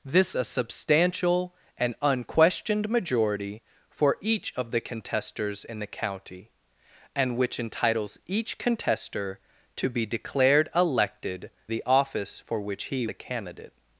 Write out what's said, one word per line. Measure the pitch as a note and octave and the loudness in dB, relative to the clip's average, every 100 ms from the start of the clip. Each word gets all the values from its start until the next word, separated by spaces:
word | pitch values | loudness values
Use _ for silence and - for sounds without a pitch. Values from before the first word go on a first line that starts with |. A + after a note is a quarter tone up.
This | C3+ D#3+ F#3 C3 | 4 2 4 0
a | |
substantial | A#2+ - A#2 - - D3+ F3+ - F3 F3+ F3+ _ _ - | 0 0 -2 -4 2 4 4 2 2 2 0 _ _ -4
and | B2 - | -4 0
unquestioned | D3 B2+ A#2+ - E3 - - G#3+ G#3 | 0 0 0 6 6 4 -2 -2 0
majority | A#3 F3+ B2 G#2+ G2+ G2+ G#2 _ _ _ | -2 0 2 2 0 -4 -8 _ _ _
for | - C#3+ - | 0 0 2
each | G#3 A3 - - | 0 0 -2 -6
of | A#2 | -2
the | A#2+ | -2
contestors | - A2+ - A2 - - G#2 G2+ | -4 -8 -2 -2 -2 -2 -4 -4
in | - A2+ | -8 -8
the | G#2 | -8
county, | - G#2+ F#2+ - F#2 G#2+ _ _ _ _ - - C#3 | -6 -6 -6 -12 -16 -18 _ _ _ _ -20 -8 -2
and | C3 A#2+ | 0 2
which | B2 - | 0 0
entitles | A#2 - A#2 A2+ G#2 - - | -6 0 2 2 -4 -10 -4
each | G3+ A3 - | -2 -2 -2
contestor | A#3+ A3+ - A2 - G#2+ G2 F#2+ _ _ _ | -2 0 0 0 -2 -4 -6 -8 _ _ _
to | - C3+ | -4 -2
be | A#2+ A2 | -2 -2
declared | A#2 - C#3 C3 C#3+ D#3+ | -4 -4 2 4 4 2
elected | E3+ F3+ B2+ G#2 _ G2 F#2 G2+ _ - | 2 2 2 0 _ -6 -6 -10 _ -6
the | A2+ | -4
office | A#2+ C3+ C#3 G#2+ G2 - | 2 2 2 -4 -4 -10
for | - A2+ | -6 -4
which | G2+ G2 | -4 -6
he | - C3+ A2+ | -4 -4 -4
a | |
candidate. | - - B2 F#2+ F2 E2 _ _ | -6 -8 -6 -6 -12 -16 _ _